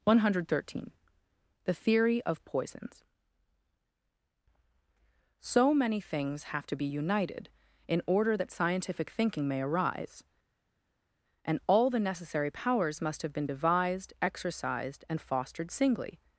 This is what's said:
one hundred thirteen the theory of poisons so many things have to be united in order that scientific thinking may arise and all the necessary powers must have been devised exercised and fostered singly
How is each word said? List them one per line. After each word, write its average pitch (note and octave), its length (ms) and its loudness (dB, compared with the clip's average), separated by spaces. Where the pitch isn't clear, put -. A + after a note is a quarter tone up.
one A3 160 6
hundred F#3+ 280 2
thirteen - 420 -4
the F3+ 100 0
theory A3+ 480 2
of - 200 -4
poisons - 600 -6
so C4+ 360 4
many A3 260 2
things C#3+ 480 -4
have D3 180 -4
to - 80 -2
be C#3+ 120 -2
united D#3 640 -2
in E3 200 0
order G#3+ 320 2
that F#3 160 -4
scientific F3 580 -2
thinking G3+ 380 -2
may C3+ 120 0
arise D3 600 -2
and D#3+ 240 -2
all A3+ 200 6
the A#3+ 120 0
necessary E3 500 -2
powers G3 500 -2
must D#3 220 -4
have D3+ 100 -6
been D3 140 -2
devised F3 800 0
exercised C3+ 880 -4
and D#3+ 100 -2
fostered C3+ 500 -4
singly B3 500 -2